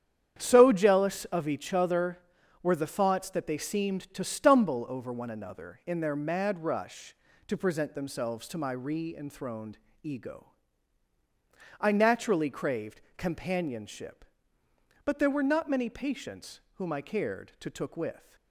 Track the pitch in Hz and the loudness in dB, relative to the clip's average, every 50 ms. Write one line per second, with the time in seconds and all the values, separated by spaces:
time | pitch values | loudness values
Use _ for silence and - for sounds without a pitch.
0 | _ _ _ _ _ _ _ - - - 247 247 247 262 220 175 202 208 190 190 | _ _ _ _ _ _ _ -10 0 8 10 10 10 10 8 6 6 6 8 6
1 | 196 196 - - - - - 175 147 151 143 - - - - 180 180 170 175 175 | 4 2 -2 -6 -8 -4 -4 -2 -2 -2 -4 -4 -4 -2 0 0 2 2 2 0
2 | 175 180 175 - _ _ _ _ _ _ _ _ - 180 175 143 156 151 - - | 0 -2 -6 -10 _ _ _ _ _ _ _ _ 0 0 2 2 0 -4 0 2
3 | 196 190 190 185 - - - 170 160 - 156 147 - - - 208 202 202 190 185 | 2 2 2 0 -4 -4 -6 -6 -4 -2 -6 -4 -4 -4 -2 -2 0 0 -2 -4
4 | - - - - 180 - - - - 294 277 254 220 160 135 120 117 - 131 131 | -8 -10 -10 -8 -8 -6 -8 4 8 8 8 8 8 4 0 -4 -4 -6 -8 -8
5 | 117 127 123 120 120 120 110 107 104 92 - - 82 87 90 - _ - 175 170 | -6 -8 -6 -6 -6 -8 -8 -8 -10 -12 -12 -12 -14 -14 -16 -14 _ -4 -4 -2
6 | 160 151 143 147 147 156 170 185 196 208 202 165 160 160 131 104 90 90 - - | 0 -2 -2 -2 -2 -2 -2 0 0 -2 -2 -2 -2 -2 -2 -2 -4 -8 -14 -18
7 | - - - _ _ _ _ _ _ - 208 165 - 185 160 160 151 143 - 143 | -20 -20 -20 _ _ _ _ _ _ -8 -6 -2 -2 -2 0 0 -4 -4 -4 -8
8 | 139 135 - 139 123 117 117 113 - - - 170 147 131 127 127 123 143 156 160 | -8 -6 -6 -4 -4 -4 -4 -6 -10 -10 -8 -6 -4 -4 -6 -6 -6 -6 -4 -4
9 | 165 165 - - 147 143 - - 147 123 113 110 110 107 104 - _ _ _ _ | -6 -8 -8 -10 -12 -12 -10 -10 -8 -8 -8 -8 -10 -12 -14 -16 _ _ _ _
10 | - 156 143 117 - - - - - _ _ _ _ _ _ _ _ _ _ _ | -10 -10 -10 -8 -10 -12 -14 -14 -18 _ _ _ _ _ _ _ _ _ _ _
11 | _ _ _ _ _ _ _ _ _ _ _ _ - - - - 196 208 208 202 | _ _ _ _ _ _ _ _ _ _ _ _ -20 -20 -10 -2 0 2 4 6
12 | 220 226 233 226 - 233 196 160 156 143 - - - 151 131 110 107 107 - - | 6 6 4 2 2 0 2 2 2 -2 -4 -4 -2 -2 -2 -2 -4 -10 -14 -18
13 | - _ _ - - 185 156 - - 175 185 180 175 147 120 110 104 98 - - | -20 _ _ -6 -4 -4 -4 -4 -6 -4 -2 -2 -2 -4 -6 -8 -10 -12 -12 -12
14 | 104 - - _ - _ _ _ _ _ _ _ _ _ _ _ _ _ _ _ | -14 -14 -14 _ -20 _ _ _ _ _ _ _ _ _ _ _ _ _ _ _
15 | _ - 285 294 294 285 269 294 277 269 302 320 311 294 277 262 247 226 - - | _ -6 0 0 0 0 2 0 0 2 2 0 0 0 -2 -2 -2 -4 -6 -6
16 | 254 294 254 - - - 98 92 - - - - _ _ _ - 190 170 151 143 | -6 -6 -6 -6 -8 -12 -12 -12 -16 -18 -20 -20 _ _ _ -8 -6 -6 -6 -6
17 | 143 - 214 214 160 110 98 92 98 - _ _ - - - - 160 127 - 165 | -8 -6 -4 -4 -2 -2 -4 -8 -12 -18 _ _ -12 -12 -8 -6 -8 -8 -4 -6
18 | 165 127 - - _ _ - _ _ _ | -6 -6 -6 -10 _ _ -20 _ _ _